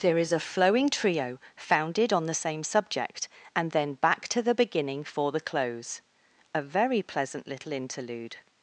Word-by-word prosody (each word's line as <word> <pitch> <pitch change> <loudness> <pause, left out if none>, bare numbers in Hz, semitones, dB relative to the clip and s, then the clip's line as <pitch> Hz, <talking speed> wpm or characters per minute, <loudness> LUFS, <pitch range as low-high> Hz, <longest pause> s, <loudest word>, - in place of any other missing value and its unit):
There 175 -3 +4
is 170 0 +2
a 165 - +3
flowing 195 - +4
trio 155 - 0 0.2
founded 170 +10 +2
on 170 - +3
the 160 -2 -1
same 155 -2 -3
subject, 210 +5 -1 0.3
and 165 -2 0
then 145 -3 +1
back 160 +5 +2
to 240 - +2
the 240 0 +2
beginning 150 - 0
for 145 -1 -2
the 160 - -1
close 120 -5 -4 0.5
a 155 - +2
very 205 - +1
pleasant 140 -6 -5
little 140 +2 -9
interlude. 125 -3 -7
160 Hz, 165 wpm, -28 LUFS, 140-190 Hz, 0.5 s, There